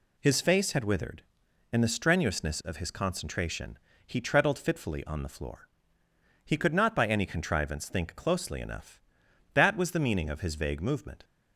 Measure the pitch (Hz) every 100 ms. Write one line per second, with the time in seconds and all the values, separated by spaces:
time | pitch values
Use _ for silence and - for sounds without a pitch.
0 | _ _ 147 135 - 190 196 143 101 98
1 | 60 - _ _ _ _ _ 117 117 -
2 | 165 185 127 90 78 76 - 85 90 -
3 | 98 90 85 - 85 - - - _ _
4 | _ 127 - 143 147 139 - 165 - 73
5 | - 78 67 - 62 - - _ _ _
6 | _ _ _ _ - 156 170 170 220 220
7 | 110 107 95 82 - 78 73 73 - 95
8 | 82 - - 180 - 67 55 55 - -
9 | _ _ _ _ _ - 175 175 180 170
10 | 135 98 78 73 87 78 76 73 98 143
11 | - - - _ _